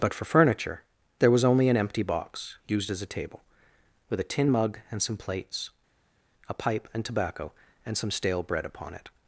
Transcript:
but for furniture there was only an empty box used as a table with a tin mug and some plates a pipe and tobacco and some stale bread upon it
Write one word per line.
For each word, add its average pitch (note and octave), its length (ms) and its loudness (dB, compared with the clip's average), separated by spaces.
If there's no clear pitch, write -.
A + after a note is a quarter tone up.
but G#2+ 140 0
for - 100 -6
furniture B2+ 560 4
there A#2+ 100 6
was A#2+ 160 6
only C3 240 6
an B2 80 4
empty G#2 240 0
box - 560 -6
used G#2 220 -2
as G2 140 -6
a F#2+ 80 -12
table - 320 -10
with G2 100 -2
a F#2 40 -2
tin C#3+ 280 0
mug A2 300 2
and G#2+ 100 -4
some A2 140 -4
plates - 540 -8
a - 60 -6
pipe A2 360 -2
and A2+ 140 -4
tobacco F2 460 -4
and A2 100 -6
some A2 140 -4
stale F#2 320 -2
bread E2 240 -4
upon D2 300 -12
it - 140 -18